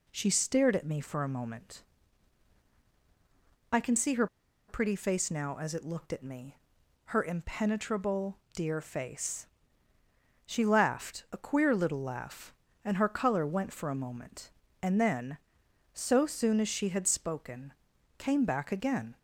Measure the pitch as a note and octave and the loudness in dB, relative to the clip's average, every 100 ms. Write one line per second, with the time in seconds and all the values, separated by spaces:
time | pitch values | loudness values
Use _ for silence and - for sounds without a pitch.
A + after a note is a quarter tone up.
0 | _ - G3+ - - C4 C4+ G3 D3+ D3+ | _ -2 2 2 2 4 6 4 0 -4
1 | - D3+ C#3 C3 A#2 A2+ - - _ _ | -4 -4 -2 -4 -6 -10 -14 -20 _ _
2 | _ _ _ _ _ _ _ _ _ _ | _ _ _ _ _ _ _ _ _ _
3 | _ _ _ _ _ _ _ A#3 A#3 A#3 | _ _ _ _ _ _ _ 0 4 2
4 | D4 A#3+ G#3+ _ _ _ _ - G#3+ G3 | 2 2 0 _ _ _ _ -2 -2 0
5 | - F#3 - D#3 C#3+ C3 D#3 D#3+ D3+ E3 | 0 0 -2 -4 -4 -6 -6 -6 -6 -8
6 | - D3+ C3 B2+ C3 - _ _ _ _ | -8 -10 -8 -12 -14 -20 _ _ _ _
7 | - A3+ - F3 - - G#3+ G#3+ - G#3+ | -2 -2 0 -4 -6 -2 0 0 -2 -2
8 | G3 G3 G3 G3 _ - D#3+ D#3 - D3+ | 0 -2 -4 -8 _ -4 -2 -2 -4 -8
9 | B2+ C#3+ - - - _ _ _ _ _ | -8 -8 -8 -8 -12 _ _ _ _ _
10 | _ _ _ _ - - G#3+ G#3+ E3 B2+ | _ _ _ _ -6 0 6 6 6 0
11 | - - - - - C#4+ D4+ G#3+ E3+ C#3+ | -10 -14 -14 -14 0 2 4 4 0 -2
12 | C3 B2 A#2+ - - _ _ _ G#3+ F#3+ | -6 -8 -10 -14 -20 _ _ _ -4 2
13 | G#3 - B3+ G3+ D3 F#3 F#3+ - D#3 C3+ | 2 2 2 2 0 -2 -4 -6 -4 -4
14 | B2+ A#2+ A#2 - - _ _ _ F#3 G3 | -6 -10 -12 -18 -20 _ _ _ 2 4
15 | A3+ B2+ B2 D3 _ _ _ _ _ - | 4 2 -4 -12 _ _ _ _ _ -12
16 | - B3+ D4+ - A3+ A3 G#3+ - G3+ F#3+ | 4 6 6 2 2 4 2 0 0 0
17 | F#3 - E3+ D#3+ - B2 C#3 - _ _ | 0 0 -2 -6 -8 -12 -14 -18 _ _
18 | _ _ - C#4+ G#3 C3+ D3 G3 C4 A#3 | _ _ 0 2 4 2 -2 -2 0 0
19 | A2+ - | -2 -12